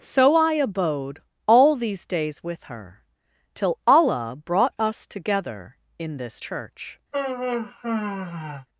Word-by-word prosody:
So 270 +3 +5
I 320 0 +5
abode 165 - -2 0.3
all 260 +7 +8
these 220 -7 -5
days 155 -4 -4
with 170 -1 -8
her 105 -6 -15 0.5
till - - -1
Allah 115 0 +5
brought 175 - +1
us 220 0 -1
together 175 - -5 0.2
in 160 -3 -7
this 120 -3 -8
church." - - -10
175 Hz, 110 wpm, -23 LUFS, 135-225 Hz, 0.5 s, all